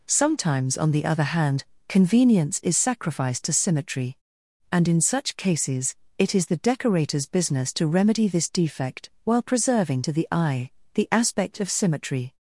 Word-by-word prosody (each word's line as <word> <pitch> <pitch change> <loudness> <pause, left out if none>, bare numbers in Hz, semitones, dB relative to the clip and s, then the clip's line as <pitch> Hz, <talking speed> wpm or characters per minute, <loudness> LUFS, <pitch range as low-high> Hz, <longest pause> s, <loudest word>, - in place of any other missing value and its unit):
Sometimes, 160 - +2
on 155 0 +1
the 150 0 -1
other 155 -2 0
hand, 145 -5 0 0.2
convenience 195 - +4
is 170 - +2
sacrificed 150 - -1
to 165 - -1
symmetry; 135 -5 0 0.6
and 175 -1 +3
in 170 -1 +3
such 265 - +1
cases 135 -8 -1 0.2
it 195 +1 +1
is 180 -5 +2
the 175 - -1
decorator's 170 - 0
business 145 -6 -1
to 170 - 0
remedy 210 +6 +3
this 175 -5 0
defect, 140 -8 -4
while 230 +2 +2
preserving 215 - 0
to 160 - -3
the 165 +2 -1
eye 135 -6 -1 0.2
the 210 -1 0
aspect 210 -1 0
of 195 -2 -3
symmetry. 140 - -2
165 Hz, 155 wpm, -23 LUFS, 140-205 Hz, 0.6 s, convenience